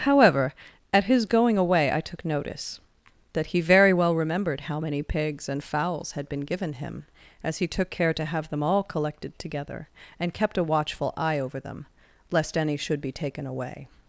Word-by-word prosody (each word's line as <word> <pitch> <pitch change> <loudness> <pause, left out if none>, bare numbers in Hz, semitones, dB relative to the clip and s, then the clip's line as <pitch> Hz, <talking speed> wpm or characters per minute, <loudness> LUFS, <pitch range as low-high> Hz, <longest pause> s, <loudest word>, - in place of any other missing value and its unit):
However, 205 - +6 0.4
at 195 +1 +6
his 240 +1 +3
going 230 -2 +4
away 180 -4 +4
I 155 - +1
took 175 +1 -12
notice, 150 -3 -4 0.5
that 160 -1 -1
he 175 - +1
very 190 +3 +8
well 170 -2 +3
remembered 160 -2 -1
how 150 0 -5
many 150 -2 -3
pigs 150 -2 -4
and 140 +1 -3
fowls 150 +2 -3
had 145 -1 -7
been 145 -1 -6
given 170 +1 -4
him, 145 +2 -10 0.4
as 160 0 -2
he 180 - 0
took 185 +2 -2
care 165 -3 +1
to 155 - -3
have 160 0 -4
them 150 -1 -3
all 195 +5 +3
collected 150 -5 -6
together, 155 -1 -8 0.3
and 175 0 -2
kept 215 +2 -1
a 180 - +2
watchful 155 -1 -1
eye 160 -2 0
over 135 0 -5
them, 150 - -13 0.4
lest 160 -1 0
any 155 -2 0
should 145 0 -3
be 135 - -5
taken 140 +3 -7
away. 130 0 -9
155 Hz, 190 wpm, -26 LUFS, 145-180 Hz, 0.5 s, very